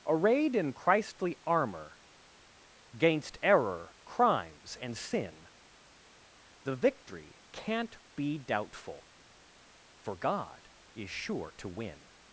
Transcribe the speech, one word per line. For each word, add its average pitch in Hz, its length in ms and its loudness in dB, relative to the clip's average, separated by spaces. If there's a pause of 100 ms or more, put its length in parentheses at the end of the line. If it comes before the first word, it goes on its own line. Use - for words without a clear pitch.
Arrayed 240 500 4
in 156 180 0
Christly 185 680 0
armor 101 580 0 (960)
'Gainst 156 460 2
error, 110 640 4
crimes, 151 720 0
and 117 200 -8
sin, - 500 -6 (1160)
The 135 120 -4
victory 110 640 -2 (140)
can't - 460 -6 (180)
be 147 240 -2
doubtful, 107 680 -4 (880)
For 101 200 -8
God 139 540 -6 (260)
is 101 140 -10
sure 95 480 -6
to 104 120 -10
win. 90 380 -10 (260)